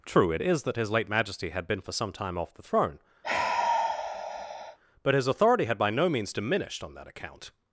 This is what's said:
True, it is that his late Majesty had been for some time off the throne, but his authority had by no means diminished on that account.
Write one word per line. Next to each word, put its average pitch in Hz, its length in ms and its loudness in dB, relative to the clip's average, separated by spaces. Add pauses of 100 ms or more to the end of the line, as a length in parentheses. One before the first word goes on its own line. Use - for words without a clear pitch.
True, 104 260 6
it 80 120 0
is 170 220 2
that 123 140 -4
his 107 140 -2
late 110 180 0
Majesty 104 400 0
had 87 180 -6
been 98 140 0
for 90 100 -10
some 101 200 -4
time 90 260 -4
off 85 160 -4
the - 80 -20
throne, 127 380 0 (2000)
but 135 120 2
his 131 120 2
authority 202 380 4
had 113 120 -2
by 104 120 2
no 143 200 2
means 120 240 -2
diminished 127 500 -2
on 78 120 -14
that 69 120 -16
account. - 440 -14 (220)